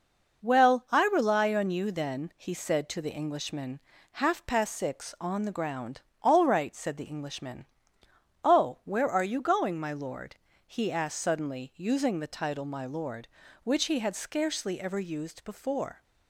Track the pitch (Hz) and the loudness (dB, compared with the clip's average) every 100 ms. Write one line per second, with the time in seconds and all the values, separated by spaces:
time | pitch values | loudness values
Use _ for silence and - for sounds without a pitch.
0 | _ _ _ _ 214 254 254 254 _ 262 | _ _ _ _ 4 8 8 6 _ 4
1 | 403 392 214 214 214 208 196 180 208 170 | 4 4 4 4 4 2 0 0 -2 -2
2 | 143 131 160 _ - 180 - 156 147 - | -2 -4 -8 _ -8 -6 0 0 0 -6
3 | 151 143 151 147 - 151 131 135 _ - | -6 -6 -6 -6 -6 -6 -6 -10 _ -20
4 | _ - 285 339 - 240 214 - 160 - | _ -2 0 0 0 0 0 -2 -4 -4
5 | - - 175 196 214 180 156 131 117 135 | -12 -6 -4 -2 -2 -2 -4 -4 -8 -12
6 | _ _ - 330 320 185 139 - 170 147 | _ _ 4 6 6 4 2 -4 -6 -6
7 | 143 151 143 - - - - _ _ _ | -8 -8 -8 -8 -10 -12 -16 _ _ _
8 | _ _ _ _ 277 339 143 135 - 202 | _ _ _ _ 6 6 6 -4 -4 0
9 | 285 185 190 254 269 403 254 165 151 147 | 2 2 0 -2 2 2 2 -2 -4 -6
10 | 135 127 123 - _ _ _ - 208 165 | -6 -8 -12 -18 _ _ _ -4 -2 0
11 | 151 - 180 156 151 131 127 - 185 269 | -2 -2 0 0 -2 -6 -10 -6 -2 2
12 | 269 175 151 - 156 143 143 139 131 156 | 2 0 -6 -4 -4 -4 -6 -6 -6 -6
13 | 151 113 117 _ - - 226 302 - 294 | -6 -8 -14 _ -20 -10 -2 0 0 0
14 | 214 185 - 302 311 - 202 180 185 196 | -2 -6 -6 -2 -2 -2 -6 -6 -4 -4
15 | 180 156 160 - - - 262 277 156 - | -4 -6 -6 -10 -16 -8 -4 -4 -4 -10
16 | _ _ | _ _